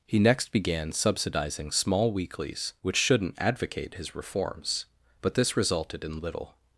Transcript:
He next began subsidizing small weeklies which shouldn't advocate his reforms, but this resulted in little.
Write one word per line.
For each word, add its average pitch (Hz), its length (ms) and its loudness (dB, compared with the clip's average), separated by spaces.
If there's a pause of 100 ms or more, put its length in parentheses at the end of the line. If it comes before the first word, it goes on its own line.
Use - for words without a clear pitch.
He 110 140 2
next 113 320 6
began 82 400 0
subsidizing 76 800 -2
small 101 400 2
weeklies 87 720 -6
which - 160 0
shouldn't 107 400 4
advocate - 580 -2
his 80 200 -10
reforms, - 680 -4 (360)
but - 140 0
this - 220 2
resulted 87 460 0
in 78 180 -6
little. - 340 -8 (220)